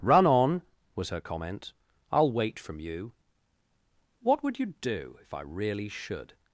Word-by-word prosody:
"Run 185 Hz, +1 st, +9 dB
on," 155 Hz, +4 st, +6 dB, 0.3 s
was -, -, -4 dB
her -, -, -5 dB
comment. 80 Hz, +4 st, -8 dB, 0.4 s
"I'll 150 Hz, -2 st, +6 dB
wait 115 Hz, -2 st, -1 dB
from 75 Hz, -, -11 dB
you." 85 Hz, +8 st, -8 dB, 1.1 s
"What 275 Hz, +5 st, +4 dB
would 280 Hz, -4 st, -1 dB
you 255 Hz, -9 st, -2 dB
do 125 Hz, -3 st, -4 dB
if -, -, -19 dB
I 70 Hz, -, -6 dB
really 100 Hz, +8 st, -4 dB
should?" 105 Hz, -, -8 dB
115 Hz, 155 wpm, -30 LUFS, -, 1.1 s, Run